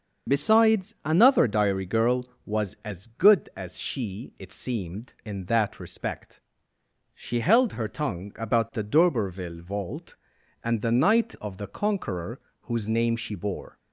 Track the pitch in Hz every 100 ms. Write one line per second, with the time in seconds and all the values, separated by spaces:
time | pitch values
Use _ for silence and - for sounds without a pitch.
0 | _ _ - 139 - 220 226 220 - -
1 | 151 165 247 262 123 107 104 95 95 113
2 | 117 127 123 _ - 107 101 - 107 92
3 | - _ 190 185 - - 92 - - 139
4 | 110 95 135 _ 92 - - 117 87 92
5 | 123 _ 107 98 90 117 104 - 87 -
6 | 113 85 - - _ _ _ _ _ _
7 | _ _ - 120 113 233 254 107 110 -
8 | 147 87 101 - 113 120 113 117 104 147
9 | 175 131 98 90 87 85 87 101 92 143
10 | - - _ _ _ _ 117 113 117 120
11 | 165 233 233 - 104 95 101 - 208 202
12 | - 87 87 127 _ _ - 117 101 113
13 | 117 117 - 98 101 80 67 _ _